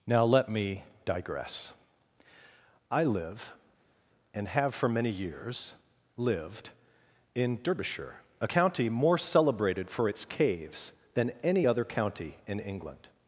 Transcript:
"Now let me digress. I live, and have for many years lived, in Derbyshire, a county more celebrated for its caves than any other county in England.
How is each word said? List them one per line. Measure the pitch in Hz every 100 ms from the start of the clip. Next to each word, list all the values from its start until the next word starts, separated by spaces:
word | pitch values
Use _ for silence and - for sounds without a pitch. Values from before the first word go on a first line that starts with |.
| -
"Now | 117
let | 117 131 117
me | 110 101 98 - -
digress. | - 90 87 71 - - - - _ _ _ _ - - - - _ _ _
I | 139
live, | 160 101 82 107 - - _ _ _ _ _ _ _
and | 104 101
have | 147 139
for | - 127
many | 113 120
years | 95 92 69 117 120 - - _ _ _ -
lived, | 123 92 80 107 - - _ _ _ _ _
in | - 123 117
Derbyshire, | - 277 85 - 67 - _ _
a |
county | - 180 185 180 117
more | 117 151 170
celebrated | - 165 156 107 101 92 92
for | - 110
its | -
caves | - - 147 87 76 - - - _
than | - 120 -
any | 165 190
other | 131 117
county | 113 - 104 - 80 - -
in | 101
England. | 101 98 78 67 - _